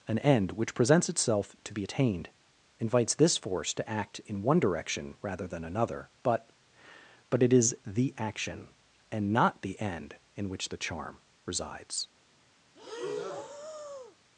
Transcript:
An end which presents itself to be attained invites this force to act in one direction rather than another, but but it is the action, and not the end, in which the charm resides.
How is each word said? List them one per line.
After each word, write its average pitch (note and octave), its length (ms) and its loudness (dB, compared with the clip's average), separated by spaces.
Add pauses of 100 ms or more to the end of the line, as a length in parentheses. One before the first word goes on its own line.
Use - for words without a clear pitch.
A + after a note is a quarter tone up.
An A2 120 0
end A2+ 340 4
which A2+ 200 -2
presents C#3+ 360 6
itself A2 540 0
to - 100 -10
be G#2 100 -4
attained G2 480 0 (500)
invites A#2 360 2
this E3 220 6
force F2+ 380 -4
to - 160 -6
act G#2+ 300 -4
in G2 220 -8
one D3 180 4
direction D#2 600 -2
rather F#2 260 -6
than E2+ 160 -8
another, E2+ 460 -4 (120)
but A#2 260 0 (800)
but B2 120 4
it B2 100 6
is A#2+ 240 6 (100)
the A#2+ 300 0
action, F#2+ 520 -6 (440)
and G#2 220 0
not D3+ 280 2
the F#2+ 180 -8
end, E2 360 -6 (180)
in G2+ 140 -6
which F#2 220 -8
the - 80 -10
charm D2+ 400 -8 (260)
resides. - 640 -8 (2250)